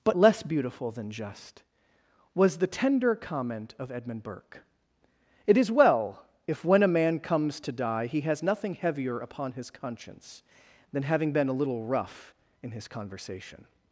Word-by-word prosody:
But 220 Hz, -4 st, +3 dB
less 215 Hz, +3 st, +7 dB
beautiful 135 Hz, -7 st, -4 dB
than 110 Hz, -2 st, -10 dB
just 105 Hz, -2 st, -12 dB, 0.7 s
was 185 Hz, -1 st, +4 dB
the 185 Hz, -, +2 dB
tender 255 Hz, -1 st, +2 dB
comment 125 Hz, -, -7 dB
of 130 Hz, -1 st, -9 dB
Edmund 120 Hz, -3 st, -9 dB
Burke," -, -, -14 dB, 0.8 s
It 205 Hz, -, +8 dB
is 250 Hz, -4 st, +4 dB
well 290 Hz, +5 st, +5 dB, 0.2 s
if, 160 Hz, -1 st, -5 dB
when 195 Hz, +3 st, +7 dB
a 200 Hz, -, +7 dB
man 165 Hz, -1 st, +3 dB
comes 150 Hz, -2 st, -1 dB
to 145 Hz, -, -7 dB
die 115 Hz, -2 st, -2 dB
he 150 Hz, +5 st, -2 dB
has 155 Hz, 0 st, -2 dB
nothing 200 Hz, 0 st, -1 dB
heavier 135 Hz, -8 st, -3 dB
upon 130 Hz, +2 st, -8 dB
his 125 Hz, -1 st, -11 dB
conscience 120 Hz, -5 st, -13 dB, 0.5 s
than 140 Hz, -1 st, -2 dB
having 155 Hz, 0 st, 0 dB
been 145 Hz, -3 st, +2 dB
a 130 Hz, +1 st, -2 dB
little 125 Hz, -6 st, -2 dB
rough 130 Hz, +3 st, -5 dB, 0.3 s
in 120 Hz, -, -10 dB
his 110 Hz, -1 st, -12 dB
conversation." 95 Hz, -3 st, -12 dB
140 Hz, 165 wpm, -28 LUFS, 120-175 Hz, 0.8 s, It